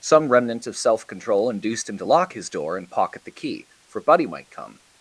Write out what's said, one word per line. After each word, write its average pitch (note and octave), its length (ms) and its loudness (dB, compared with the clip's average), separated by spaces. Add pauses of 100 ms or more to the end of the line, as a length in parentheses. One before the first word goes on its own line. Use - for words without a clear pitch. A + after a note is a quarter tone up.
Some D#3 260 4
remnant A#2+ 360 2
of G#2+ 100 -10
self A2+ 300 0
control G#2 460 -2
induced A2 360 -6
him G#2 120 -10
to F#2 60 -8
lock D#3 300 2
his G2 200 -12
door E2 260 -4
and F2+ 120 -10
pocket - 360 -4
the - 60 -16
key, - 360 -10 (200)
for - 160 -10
Buddy D#3+ 240 4
might C#2+ 240 -12
come. G#1+ 300 -16 (200)